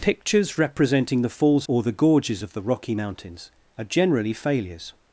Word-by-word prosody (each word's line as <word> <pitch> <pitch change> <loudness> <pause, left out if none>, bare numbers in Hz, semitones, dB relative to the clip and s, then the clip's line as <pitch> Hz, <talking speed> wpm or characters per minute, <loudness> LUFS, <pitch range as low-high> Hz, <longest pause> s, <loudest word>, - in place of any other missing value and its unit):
Pictures 205 -2 +1
representing 140 -4 +1
the 120 - -1
Falls 145 +2 +2
or 120 -4 0
the 120 - -1
gorges 140 -7 +2
of 105 - -12
the 110 - -7
Rocky 120 +1 -3
Mountains 100 -4 -9 0.2
are 110 - -9
generally 125 - +1
failures. 100 - -5
125 Hz, 165 wpm, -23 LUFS, 105-150 Hz, 0.2 s, Falls